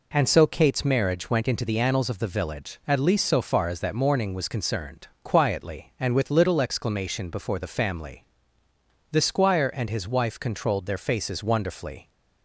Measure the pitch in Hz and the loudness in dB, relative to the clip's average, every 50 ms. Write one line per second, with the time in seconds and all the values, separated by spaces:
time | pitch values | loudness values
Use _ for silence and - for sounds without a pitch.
0 | _ _ - 147 135 - - 165 156 - - - 165 143 - - - 139 135 120 | _ _ 0 2 2 6 6 6 6 6 4 2 2 2 2 0 0 0 2 2
1 | 104 92 92 92 - - 117 113 110 131 120 - 120 117 110 110 120 131 131 131 | 2 0 0 -2 -2 0 0 0 2 0 -2 -2 -2 -2 0 0 2 2 2 2
2 | 127 - 110 95 117 101 90 107 90 78 76 73 - - - - _ - 143 131 | 0 0 -2 -4 -4 -2 0 -2 -2 -2 -4 -8 -10 -14 -16 -12 _ -2 0 2
3 | 135 165 208 202 - - 156 127 113 - - 110 90 87 87 - - 90 90 117 | 2 2 2 2 2 2 2 0 2 2 0 0 2 0 -2 -2 -4 -4 -2 0
4 | 135 143 143 127 110 98 92 92 90 - - 110 - - - 90 76 69 - - | 2 2 2 2 0 -2 -4 -4 -6 -4 -4 -4 -2 -2 -4 -4 -6 -8 -14 -16
5 | - - _ _ _ - - 170 147 123 90 71 71 85 80 92 - - _ _ | -20 -20 _ _ _ 2 4 4 4 4 0 -4 -6 -10 -12 -12 -14 -18 _ _
6 | 135 123 120 135 135 - 143 160 170 180 180 151 127 - - - - 117 104 101 | -2 2 2 2 2 4 4 4 4 6 4 2 0 0 -2 -4 -2 -2 -2 -2
7 | 95 90 - - 98 85 82 104 - - 104 87 92 90 - - 117 101 90 82 | -4 -4 -4 -6 -6 -6 -6 -6 -4 -4 -4 -4 -4 -6 -2 -2 0 0 -2 -4
8 | 78 71 67 - _ _ _ _ _ _ _ _ _ _ _ _ _ _ _ _ | -8 -10 -12 -16 _ _ _ _ _ _ _ _ _ _ _ _ _ _ _ _
9 | _ _ 151 156 151 - - - 190 190 185 165 143 127 - 135 123 110 107 110 | _ _ 0 0 0 0 0 2 2 4 4 2 0 0 -2 -4 -4 -4 -4 -6
10 | 90 101 123 127 120 113 - - - 120 104 - - 123 101 98 92 98 98 92 | -4 -2 -2 0 0 -2 -4 -6 -6 -6 -6 -2 -2 -2 -2 0 -2 -4 -6 -4
11 | - - 127 107 - - 95 - 110 104 113 110 98 87 - - - 78 67 - | -2 -2 -2 -2 -2 -6 -6 -4 0 0 0 0 0 -4 -8 -8 -10 -10 -10 -12
12 | - _ _ _ _ _ _ _ | -18 _ _ _ _ _ _ _